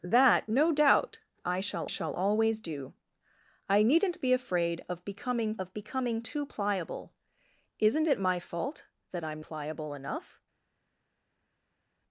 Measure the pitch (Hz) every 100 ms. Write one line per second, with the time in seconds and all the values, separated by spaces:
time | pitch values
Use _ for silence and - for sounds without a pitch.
0 | 175 233 262 180 - 233 330 285 294 190
1 | - - _ _ - 180 202 180 156 -
2 | 160 - 190 214 220 220 190 143 135 -
3 | _ _ _ _ _ _ - 202 214 320
4 | 381 339 254 254 - 175 170 170 - 175
5 | - 202 254 240 220 214 180 - - 262
6 | 247 226 233 294 285 - 208 196 165 110
7 | 87 _ _ _ _ _ _ _ 220 285
8 | 311 - 185 180 - 170 226 311 - _
9 | _ 170 160 156 151 156 147 151 151 143
10 | 135 254 - - _ _ _ _ _ _
11 | _ _ _ _ _ _ _ _ _ _
12 | _